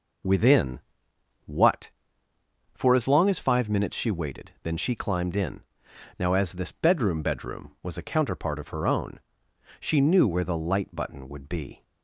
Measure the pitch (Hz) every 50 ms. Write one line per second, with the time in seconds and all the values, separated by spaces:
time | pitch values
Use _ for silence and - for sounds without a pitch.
0 | _ _ _ _ - 95 95 90 98 127 143 117 73 65 64 65 _ _ _ _
1 | _ _ _ _ _ _ _ _ _ - 73 78 107 117 - _ - - _ _
2 | _ _ _ _ _ _ _ _ _ _ _ _ _ _ _ - - 127 123 127
3 | - 131 139 156 185 202 190 - - 135 123 127 120 107 107 101 101 - - -
4 | - 117 95 82 82 71 - - - - _ _ _ 82 82 85 - - 120 -
5 | - - 95 90 87 90 85 101 95 69 50 - _ _ _ _ _ _ - -
6 | - - - - 90 90 92 95 98 87 - 90 90 - - _ - 165 185 156
7 | 127 98 85 80 73 80 71 64 - 60 55 50 50 - _ _ - 92 82 87
8 | 80 - - 156 151 113 92 - - 82 73 71 73 - - 78 80 107 143 104
9 | 65 50 50 - _ _ _ _ _ _ _ _ _ - - _ - - - 143
10 | 135 151 180 190 139 98 82 90 87 82 85 80 80 85 95 101 92 _ - 80
11 | 67 - - 69 65 65 73 71 69 71 87 82 73 57 50 _ _ _ _ _